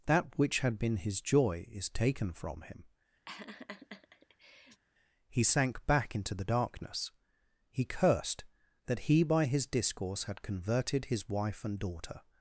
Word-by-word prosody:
That 160 +4 +3
which 145 0 +4
had 120 -5 0
been 115 -1 0
his 100 -1 -3
joy 120 -12 +3
is 100 -4 -5
taken 115 -5 0
from 80 - -10
him. - - -17 2.4
He 120 - +1
sank 130 -1 +3
back 145 -5 +3
into 100 0 -3
the 100 +1 -6
darkness. 120 0 -2 0.6
He - - -1
cursed, - - +2 0.4
that 125 -3 -2
he 155 +2 +6
by 160 -1 +4
his 140 -1 +1
discourse 100 -5 -1
had 100 0 -9
converted 120 +8 -1
his 115 -3 -3
wife 105 0 -3
and 100 -2 -4
daughter. 85 -5 -8
115 Hz, 140 wpm, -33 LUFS, 100-135 Hz, 2.4 s, he